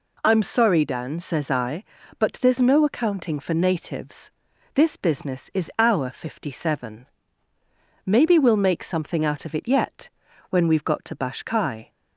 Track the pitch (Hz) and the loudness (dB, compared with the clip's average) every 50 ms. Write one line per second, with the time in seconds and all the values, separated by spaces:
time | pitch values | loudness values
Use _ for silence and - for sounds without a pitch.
0 | _ _ _ _ - 214 220 220 208 - - - 233 214 180 160 151 - 135 120 | _ _ _ _ 0 2 2 2 2 0 2 2 4 4 4 2 2 0 -2 -4
1 | 123 127 151 175 - - 170 156 139 - 139 127 123 123 139 190 - _ - - | -4 -4 -6 -6 -4 -2 -2 -2 0 0 0 0 0 -2 -4 -8 -10 _ -20 -20
2 | - - - _ 226 - - - - 254 247 - 247 247 269 311 302 285 - - | -20 -20 -4 _ -2 -2 -2 2 2 2 4 4 4 4 4 4 4 2 0 -2
3 | 240 214 202 185 - - 151 143 - - 160 165 180 185 185 165 - - 143 - | -4 -4 -4 -4 -4 -6 -6 -6 -2 -2 0 2 2 2 0 -2 -4 -8 -8 -8
4 | - 139 - - - - _ _ _ _ _ _ _ _ _ - 320 320 - - | -8 -12 -16 -18 -18 -20 _ _ _ _ _ _ _ _ _ 2 2 2 0 -2
5 | - 175 147 - - 143 131 - - - _ 190 160 - - - 226 240 214 160 | -2 -2 -2 0 -4 -8 -8 -8 -10 -6 _ -6 -6 -4 0 0 2 2 2 0
6 | 135 127 - - - 151 - - - 147 127 - - 165 156 - - 113 110 117 | -2 -4 -6 -10 -12 -12 -12 -10 -10 -10 -10 -4 -4 -4 -4 -2 -6 -12 -12 -14
7 | 127 _ _ _ _ _ _ _ _ _ _ _ _ _ _ _ _ _ _ _ | -18 _ _ _ _ _ _ _ _ _ _ _ _ _ _ _ _ _ _ _
8 | _ 185 190 240 311 311 349 330 269 240 220 208 196 185 180 - - - - 160 | _ 2 4 4 6 6 4 4 6 4 4 4 2 2 0 0 -4 -4 -4 -4
9 | 156 - - 156 156 151 151 151 - 160 - - _ 226 262 262 160 - _ - | -4 -2 -2 -2 0 0 -2 -4 -6 -6 -6 -6 _ 0 0 0 0 -2 _ -18
10 | - - _ _ _ _ _ - _ _ - 180 170 165 160 151 _ - 151 - | -20 -20 _ _ _ _ _ -20 _ _ 0 2 4 4 2 2 _ -2 -2 -2
11 | _ - 160 _ 135 127 - - - - 220 226 185 139 113 110 120 _ _ _ | _ -12 -6 _ -6 -6 -6 -10 -10 -4 -2 -2 -2 -2 -4 -8 -12 _ _ _
12 | _ _ _ | _ _ _